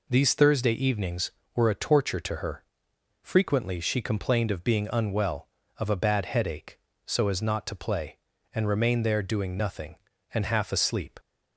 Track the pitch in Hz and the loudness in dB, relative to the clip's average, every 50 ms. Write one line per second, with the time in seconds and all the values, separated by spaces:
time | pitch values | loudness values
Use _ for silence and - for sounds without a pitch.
0 | _ _ 123 131 143 - - - 147 147 147 131 123 120 117 - 135 131 123 107 | _ _ 2 2 2 2 4 6 6 6 6 4 2 0 0 2 0 0 0 0
1 | 101 87 87 87 - - _ _ _ _ _ 120 117 110 101 _ - - 151 147 | -2 -2 -2 -4 -6 -8 _ _ _ _ _ 2 2 2 2 _ 2 4 4 4
2 | - - - 87 - - 82 76 - 82 76 - _ _ _ _ _ _ _ _ | 4 0 -6 -4 -4 -4 -6 -4 -4 -6 -6 -8 _ _ _ _ _ _ _ _
3 | _ _ _ _ _ - - 185 190 - 147 127 92 92 92 87 82 - - 127 | _ _ _ _ _ 2 2 2 4 4 0 0 0 -2 -6 -4 -4 -4 -4 -4
4 | - - 113 101 - - 123 117 117 110 101 87 - 117 113 104 104 101 - 117 | -2 -2 -2 -2 2 0 2 2 2 0 -2 -2 0 0 0 0 0 0 -2 -2
5 | 110 104 95 104 104 90 76 71 - _ _ _ _ _ _ - 110 101 104 92 | -2 0 0 0 0 -2 -4 -6 -10 _ _ _ _ _ _ -6 -2 -2 0 2
6 | 107 104 104 101 98 - - 123 107 92 78 76 _ - - _ _ _ _ _ | 2 2 2 0 -2 -2 -2 -2 -2 -2 -6 -8 _ -20 -20 _ _ _ _ _
7 | _ - - - 110 101 98 92 107 110 107 107 - - - - - - 104 87 | _ -6 -2 0 0 0 0 -2 -2 -2 -2 -2 -4 -8 -12 -8 -4 -4 -4 -4
8 | 78 - - _ _ _ _ _ _ _ - 120 110 104 104 104 113 120 120 120 | -4 -8 -12 _ _ _ _ _ _ _ -4 -2 0 0 0 2 2 2 2 2
9 | 110 110 107 107 98 92 110 104 98 92 90 95 107 95 - - 78 76 - _ | 0 0 0 0 0 -2 -2 -2 -2 -4 -2 -4 -4 -4 -4 -8 -12 -12 -12 _
10 | _ _ _ _ _ _ - 113 101 85 107 110 101 - 101 - - - - 101 | _ _ _ _ _ _ -4 -4 -2 0 0 -2 -2 -2 -2 -2 -2 -2 -2 -4
11 | 76 - _ - _ _ _ _ _ _ _ | -6 -6 _ -20 _ _ _ _ _ _ _